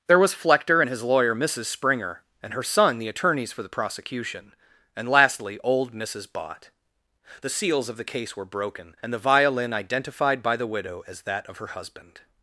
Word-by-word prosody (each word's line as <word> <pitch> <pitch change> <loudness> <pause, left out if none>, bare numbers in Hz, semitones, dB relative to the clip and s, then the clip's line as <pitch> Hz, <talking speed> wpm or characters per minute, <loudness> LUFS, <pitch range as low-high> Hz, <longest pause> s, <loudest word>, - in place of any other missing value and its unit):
There 175 +1 +8
was 195 0 +5
Flechter 165 +1 +5
and 120 - +4
his 125 -3 -7
lawyer, 120 -2 +3
Missus 120 -4 -2
Springer 135 -4 -1 0.2
and 105 +3 -11
her 130 +2 -5
son, 130 - +4
the 110 -1 -6
attorneys 135 - 0
for - - -9
the - - -15
prosecution, 120 -2 -7 0.4
and 110 +3 -8
lastly 135 -7 +5
old 130 -1 0
Missus 110 -2 -8
Bott. - - -12 0.7
The 135 - -6
seals 145 - -1
of 120 - -9
the 115 - -9
case 115 -3 -7
were 100 - -8
broken 95 -4 -8
and 115 +1 -8
the 120 - -3
violin 135 -2 +4
identified 130 +6 -1
by 115 0 +1
the 120 0 -4
widow 110 - -7
as - - -15
that - - -5
of - - -16
her - - -11
husband. - - -14
125 Hz, 195 wpm, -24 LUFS, 110-140 Hz, 0.7 s, There